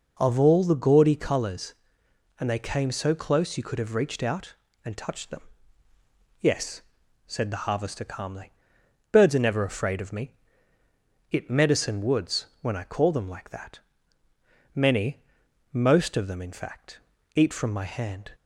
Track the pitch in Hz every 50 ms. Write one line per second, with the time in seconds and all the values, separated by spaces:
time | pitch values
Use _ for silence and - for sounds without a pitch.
0 | _ _ _ - 131 131 117 131 139 151 165 180 190 175 160 131 - 135 139 151
1 | 151 156 147 - - - 139 131 117 101 90 90 - - - _ _ _ _ _
2 | _ _ _ _ _ _ _ _ 131 123 117 117 - - - 143 139 131 127 -
3 | - 147 160 160 - - 143 151 175 - - - 120 - - 117 113 110 110 113
4 | 139 147 - - 131 117 143 190 - - - _ _ _ _ _ _ 120 104 -
5 | - - - - - - - - - - - _ _ _ _ _ _ _ _ _
6 | _ _ _ _ _ _ _ _ - 151 104 - - - - - _ _ _ _
7 | _ _ _ _ _ - - - 113 104 101 - - - 104 101 104 98 - -
8 | 107 - - - 101 95 95 95 92 - _ _ _ _ _ _ _ _ _ _
9 | _ _ - 214 202 165 139 135 120 113 104 110 101 92 - - - 98 95 95
10 | 98 98 104 104 127 131 _ _ _ _ _ _ _ _ _ _ _ _ _ _
11 | _ _ _ _ _ _ - 147 - - 123 139 156 147 143 - - - 107 101
12 | 98 120 139 113 87 - - - - _ _ _ - 123 104 90 87 _ - -
13 | 143 180 160 131 98 92 92 87 - - - - - - - - _ _ _ _
14 | _ _ _ _ _ _ _ _ _ _ _ _ _ _ _ 139 135 135 127 107
15 | 98 131 143 _ _ _ _ _ _ _ _ _ _ _ - 120 120 127 143 175
16 | - - - 120 98 98 92 90 90 87 - - - - - - _ - - -
17 | _ _ _ _ _ _ _ 160 156 156 - - - 113 104 101 95 92 - -
18 | 120 104 95 95 104 - - _ _